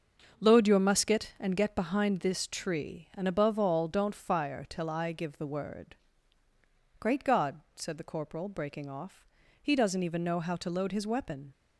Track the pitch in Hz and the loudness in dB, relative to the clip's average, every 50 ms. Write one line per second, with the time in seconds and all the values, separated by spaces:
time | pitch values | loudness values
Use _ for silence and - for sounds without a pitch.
0 | _ _ _ _ - - - _ 190 214 226 233 208 208 208 190 190 196 202 - | _ _ _ _ -20 -20 -12 _ 6 8 8 8 8 8 6 6 6 4 4 2
1 | - - 214 220 - - - _ - 190 180 180 208 208 - - 180 160 180 208 | 2 2 0 0 0 -8 -14 _ -4 -2 0 0 0 0 0 -4 -4 0 0 0
2 | 208 208 196 170 - 185 185 - - - - - - 196 175 151 135 - - 175 | 2 2 0 0 0 -2 -2 -2 -6 -6 -8 -6 -4 -2 -2 -2 -4 -6 -10 -14
3 | 165 _ - 202 185 185 175 208 208 226 208 220 208 185 165 160 165 160 156 202 | -16 _ -8 -2 -2 0 2 4 2 2 4 2 2 2 2 2 0 0 0 -2
4 | 202 208 202 - - - 190 165 147 143 135 - 139 - - - 160 160 156 160 | -2 -2 -4 -8 -4 -2 -2 0 0 -4 -6 -10 -12 -10 -8 -6 -6 -4 -4 -4
5 | 170 170 165 156 175 147 143 _ 160 139 147 147 135 - - 87 85 - - _ | -4 -4 -4 -6 -8 -8 -6 _ -8 -6 -6 -6 -6 -8 -12 -14 -16 -18 -20 _
6 | _ _ _ _ _ _ _ _ _ _ _ _ _ _ _ _ _ _ _ _ | _ _ _ _ _ _ _ _ _ _ _ _ _ _ _ _ _ _ _ _
7 | - 214 277 277 - - 247 202 151 139 147 151 _ _ _ - - - 156 147 | -2 -2 -2 0 2 2 2 4 2 0 -4 -8 _ _ _ -12 -10 -10 -10 -10
8 | 165 - - 160 151 _ - 160 175 208 190 - 151 143 - 156 143 139 139 139 | -10 -8 -8 -8 -8 _ -8 -8 -8 -8 -6 -8 -8 -8 -8 -10 -10 -10 -10 -10
9 | 160 196 - - _ _ _ _ _ _ _ _ _ - 294 269 233 196 180 185 | -12 -14 -16 -20 _ _ _ _ _ _ _ _ _ 0 4 4 4 2 2 0
10 | 180 170 160 170 170 175 170 175 160 175 175 170 - 180 170 180 196 190 190 214 | -2 -2 -2 -2 -2 0 -2 -2 -2 -4 -4 -4 -4 -4 -2 -2 -2 -2 -2 -4
11 | 202 214 226 262 - - 151 135 143 139 - _ _ _ _ | -4 -2 -4 -4 -4 -6 -10 -10 -10 -16 -20 _ _ _ _